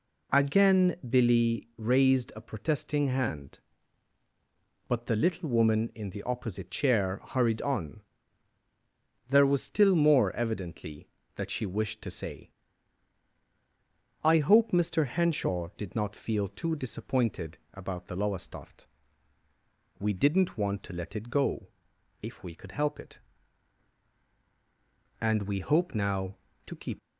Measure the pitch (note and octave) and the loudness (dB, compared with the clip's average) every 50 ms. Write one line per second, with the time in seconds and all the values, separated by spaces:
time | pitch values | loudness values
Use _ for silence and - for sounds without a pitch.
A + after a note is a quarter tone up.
0 | _ _ _ _ _ _ - C#3 C#3+ C#3+ - G3 G3+ G3 F#3+ F#3 F#3 F3+ - - | _ _ _ _ _ _ 2 2 2 4 4 4 6 6 6 6 4 2 2 -2
1 | - A#2+ B2 B2+ B2 A#2+ A#2+ A#2 A#2 A#2 A#2 - - _ _ - G#2+ A2+ B2+ C3+ | -6 2 2 4 4 6 4 4 4 2 0 -4 -6 _ _ -6 -2 2 2 4
2 | C3+ C3 C3 C3 A#2+ - - A2+ - - - G#2+ _ - D3+ - - - - D3 | 4 4 4 2 0 -6 -12 -14 -12 -10 -12 -6 _ -2 -2 -2 -2 -2 -2 0
3 | D3 C#3 B2 C3+ B2+ G#2 D#2+ D2 C#2+ C#2 - - _ _ _ _ _ _ _ _ | 0 0 0 0 0 -2 -4 -6 -10 -14 -18 -20 _ _ _ _ _ _ _ _
4 | _ _ _ _ _ _ _ _ _ _ _ _ _ _ _ _ _ _ B2 A#2 | _ _ _ _ _ _ _ _ _ _ _ _ _ _ _ _ _ _ -4 -4
5 | - - A2+ G#2+ C3 F3+ F3+ - - C#3+ A#2+ A2+ A2+ A2 A2 A2 A2+ A2+ _ A2+ | 0 -2 0 2 2 0 -2 -2 -4 0 2 4 4 4 4 2 0 -4 _ -6
6 | G#2+ G2 F2+ G2+ - - B2 - - A#2 - - F#2 _ - - - C3+ A#2+ G#2+ | -6 -6 -6 -6 -4 -4 -6 -4 -4 -6 -6 -6 -8 _ -6 -2 0 2 2 2
7 | F#2+ F#2 F#2+ G2+ - - - C3 B2 A#2 A2 A2+ - C#3+ C3+ G#2 D#2+ D2 - G#2 | 2 0 -4 -6 -8 -6 -2 0 2 2 0 0 -2 -4 -2 -4 -4 -8 -12 -16
8 | _ _ _ _ _ _ _ _ _ _ _ _ _ _ _ _ _ _ _ _ | _ _ _ _ _ _ _ _ _ _ _ _ _ _ _ _ _ _ _ _
9 | _ _ _ _ _ - C3+ C#3 C#3+ C#3 C#3+ C3+ - - _ - G#3 G3 F#3 E3 | _ _ _ _ _ 2 4 4 6 6 2 0 -2 -4 _ 2 4 4 4 4
10 | D3 D3+ D3+ C3 G#2+ F#2 - G#2+ A#2+ A2+ A2+ F#2+ F#2 F2 - - - E2+ D2+ C#2+ | 4 6 6 4 4 2 0 -2 -2 -2 -2 -4 -4 -8 -8 -10 -10 -10 -10 -10
11 | - _ _ _ _ _ _ - G2 - - - A2 F#2+ F2+ G#2 A2+ - - _ | -16 _ _ _ _ _ _ -8 -6 -6 -4 -4 -4 -2 -2 -2 -2 -2 -6 _
12 | - G2 - - - E2+ D2 - - - _ _ _ _ _ _ _ _ _ _ | -8 -6 -4 -4 -4 -6 -8 -10 -16 -20 _ _ _ _ _ _ _ _ _ _
13 | _ _ _ _ _ _ _ _ _ _ _ _ _ _ _ _ _ _ _ _ | _ _ _ _ _ _ _ _ _ _ _ _ _ _ _ _ _ _ _ _
14 | _ _ _ _ - D#3 E3 D#3+ C#3+ D3+ G3+ A#3 A3+ - - F3 E3+ - - E3 | _ _ _ _ 2 4 4 4 6 6 6 6 6 4 2 2 2 2 0 0
15 | D3 B2 - F3 E3+ E3+ - - - - F2+ F2 E2+ F2 _ - G#2 F#2+ - A2+ | 0 0 0 0 0 0 0 0 -2 0 0 0 -4 -6 _ -8 -8 -4 -2 -2
16 | G#2 G2+ - - - - A2 G#2 G2+ F#2+ _ - - E3 D#3+ C#3+ C#3 A#2+ - A#2+ | -2 -2 -4 -8 -4 -2 0 0 0 -2 _ -6 -4 -4 -2 -2 -2 -4 -4 -6
17 | - - - B2+ A#2+ A2 - - E2+ D#2 - _ _ _ - F#2+ F#2 G2 F#2 F2+ | -6 -2 0 2 2 2 0 -4 -8 -8 -8 _ _ _ -16 -8 -6 -6 -6 -6
18 | - - F#2 F#2 G#2 G#2 G2 F#2 - - - D2+ C#2 - - - - _ _ _ | -6 -6 -4 -2 -2 -2 -2 -4 -6 -8 -8 -12 -12 -14 -20 -20 -20 _ _ _
19 | _ _ _ _ _ _ _ _ _ _ _ _ _ _ _ _ _ _ _ _ | _ _ _ _ _ _ _ _ _ _ _ _ _ _ _ _ _ _ _ _
20 | G2+ G#2 G2+ F#2 B2+ D3 D#3 F#3 F#2 F2 - G#2+ G#2 G2+ G2 G2 - - F2+ F2 | -4 -4 0 2 0 2 2 2 0 0 -2 -4 -2 -2 -2 -6 -8 -8 -6 -6
21 | E2 - - G#2+ A2 A#2+ - C#3+ C#3 G#2 D#2 - - - _ _ _ _ _ _ | -6 -6 -6 -8 -8 -4 -2 -2 -2 -2 -2 -6 -10 -18 _ _ _ _ _ _
22 | _ _ _ _ - A#2 - - - F2+ E2+ - - F#2+ - - D3 D3 - - | _ _ _ _ -10 -10 -10 -10 -12 -12 -12 -12 -14 -10 -4 -2 -2 -2 -2 -6
23 | - - - - _ _ _ _ _ _ _ _ _ _ _ _ _ _ _ _ | -14 -14 -18 -20 _ _ _ _ _ _ _ _ _ _ _ _ _ _ _ _
24 | _ _ _ _ _ _ _ _ _ _ _ _ _ _ _ _ _ _ _ _ | _ _ _ _ _ _ _ _ _ _ _ _ _ _ _ _ _ _ _ _
25 | _ _ _ _ A2+ A2+ A2 G#2+ G2 G2 G2+ G2 F#2 - D3 E3+ F3+ - - G#2+ | _ _ _ _ -2 0 0 0 0 -2 -2 -4 0 2 2 0 0 0 -4 -2
26 | G2+ G2+ G2 G2 F#2+ F#2+ G2 _ _ _ _ _ _ - E3+ - - C3 G#2+ - | -2 0 -2 -2 -4 -6 -8 _ _ _ _ _ _ -14 -12 -8 -8 -8 -8 -8
27 | _ _ _ | _ _ _